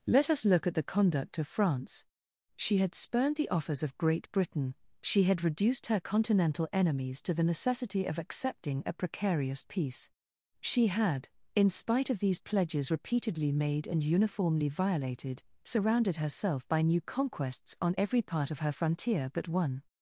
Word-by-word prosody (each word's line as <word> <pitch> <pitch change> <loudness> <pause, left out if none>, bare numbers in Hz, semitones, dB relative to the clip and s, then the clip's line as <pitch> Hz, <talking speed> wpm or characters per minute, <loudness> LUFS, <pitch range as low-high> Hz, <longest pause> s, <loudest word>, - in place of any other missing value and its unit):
Let 280 +5 +5
us 285 -8 +4
look 180 -4 +4
at 180 - 0
the 155 -3 -2
conduct 175 -8 +1
of 155 -2 -2
France. 150 -12 -1 0.5
She 205 - +2
had 190 -1 +1
spurned 265 +5 +2
the 300 0 -2
offers 155 -4 -1
of 140 -3 -4
Great 160 0 0
Britain; 155 -9 -1 0.3
she 195 -2 +4
had 185 -2 +2
reduced 210 +9 +1
her 210 - +2
Continental 185 -6 +1
enemies 135 -8 0
to 175 - -2
the 165 +1 +2
necessity 200 +3 +1
of 155 - -4
accepting 165 - -1
a - - -2
precarious 155 -7 -2
peace; 145 -9 -4 0.5
she 240 -3 +3
had 185 -9 -1 0.3
(in 200 -1 +6
spite 230 +8 +4
of 255 - 0
these 190 -2 0
pledges 165 -9 -1
repeatedly 165 -3 -1
made 150 +1 -1
and 160 -3 0
uniformly 170 -3 +1
violated) 135 -6 -3 0.2
surrounded 220 -3 +2
herself 155 -1 0
by 160 -1 +2
new 165 +2 +3
conquests 155 - -3
on 175 +1 0
every 220 +5 +1
part 155 -7 -3
of 150 - -6
her 150 -1 -1
frontier 165 - -1
but 180 - -5
one. 160 -6 -2
170 Hz, 165 wpm, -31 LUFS, 150-205 Hz, 0.5 s, in